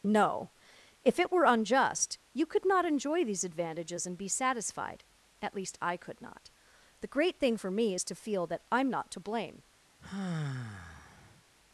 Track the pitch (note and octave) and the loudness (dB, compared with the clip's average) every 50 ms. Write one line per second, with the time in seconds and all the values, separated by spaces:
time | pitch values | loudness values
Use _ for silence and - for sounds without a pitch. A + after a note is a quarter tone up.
0 | - G3+ G#3+ G#3+ G3 D#3 - - - - _ _ - - - - - - _ _ | 2 4 6 6 6 4 2 -2 -8 -10 _ _ -20 -20 -20 -20 -20 -20 _ _
1 | - C4 - - F4+ - F4+ F4+ D4 A#3 A#3+ A3+ A3 F3+ A#3+ C4+ A#3 B2 - - | 2 2 4 4 0 2 4 6 6 6 6 4 4 4 4 4 4 4 2 -2
2 | - - - _ _ _ _ A#3+ D#4+ - - G#4 G4+ F#4+ G4 F#4 E4+ F4 D4+ C4+ | -2 -4 -4 _ _ _ _ -2 -2 0 0 0 4 4 4 4 4 2 0 0
3 | - C#4+ D#4 F4 E4 A3 G3+ F3+ G3 F3+ D#3+ D#3+ E3+ E3 D#3+ E3+ E3+ E3 E3+ E3+ | 0 0 0 0 0 0 0 -2 -2 -4 -2 -4 -4 -4 -4 -8 -8 -6 -6 -6
4 | - F3+ F3+ E3+ G3 F#3+ - - C4 B3+ C4 A#3 F#3+ - - - - F#2+ - - | -6 -6 -6 -6 -4 -4 -2 0 0 0 0 -2 -4 -6 -6 -6 -8 -8 -10 -14
5 | - _ _ _ _ _ _ _ G#3 - - G3+ F#3 - - - - F3 F3 F3 | -18 _ _ _ _ _ _ _ -8 -6 -6 -6 -8 -8 -8 -4 -4 -4 -4 -4
6 | - - - _ - - - - _ - _ _ _ _ _ - - _ _ _ | -8 -14 -14 _ -16 -18 -18 -18 _ -20 _ _ _ _ _ -20 -20 _ _ _
7 | - - - C4+ D#4+ F#4 - _ D4 B3 A3+ G3+ - F#3+ F#3 G#3+ A#3 G#3+ F#3 F3+ | -14 -4 0 2 2 2 2 _ 0 0 0 0 -2 -4 0 0 0 0 0 -2
8 | - - F#3 - - A3 G#3 F#3 F3 E3 F3 - _ _ A3 B3 C4+ C4 G3 D3 | -4 -6 -8 -10 -4 -4 -2 -2 -2 -2 -4 -8 _ _ 0 2 2 0 0 -2
9 | - - - F#3+ E3+ G3+ A3 A#3 F#3 - - - _ _ _ _ _ _ _ _ | -4 -6 -12 -12 -8 -6 -4 -4 -6 -6 -10 -18 _ _ _ _ _ _ _ _
10 | - - F#3+ G3 G3 F3+ E3+ D#3+ D3+ C#3+ C3 B2+ A#2+ A2+ G#2 F#2+ F2 E2 E2 D2+ | -16 -10 -8 -6 -4 -4 -4 -4 -4 -4 -6 -8 -8 -10 -12 -14 -16 -18 -18 -20
11 | - - - - - - - - _ _ _ _ _ _ | -20 -20 -20 -20 -20 -20 -20 -20 _ _ _ _ _ _